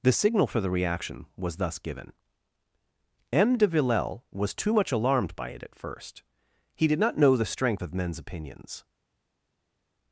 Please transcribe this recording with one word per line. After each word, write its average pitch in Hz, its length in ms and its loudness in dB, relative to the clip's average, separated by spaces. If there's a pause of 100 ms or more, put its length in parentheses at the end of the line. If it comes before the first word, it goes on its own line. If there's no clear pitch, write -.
The 123 80 6
signal 208 360 2
for 117 140 0
the 95 80 0
reaction 87 560 -2 (100)
was 82 220 -4
thus 85 220 -2
given. 64 340 -10 (1160)
M. 226 260 4
de 214 100 4
Villèle 123 640 0
was 101 220 -2
too - 200 -2
much 214 180 2
alarmed 120 440 0
by 123 140 -10
it 127 140 -12
at - 120 -16
first; - 480 -12 (520)
he 160 120 2
did 151 120 2
not 220 180 0
know 135 180 8
the 113 100 2
strength 113 380 -2
of 80 140 -6
men's 87 240 -2
opinions. - 680 -12 (1300)